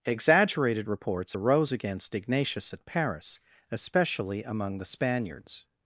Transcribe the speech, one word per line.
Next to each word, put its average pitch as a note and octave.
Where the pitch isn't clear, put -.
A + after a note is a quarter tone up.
Exaggerated B2
reports G2
arose C3+
against G2+
Ignatius B2
at -
Paris, A#2
especially G#2+
among G2+
the F#2+
Spaniards. A#2+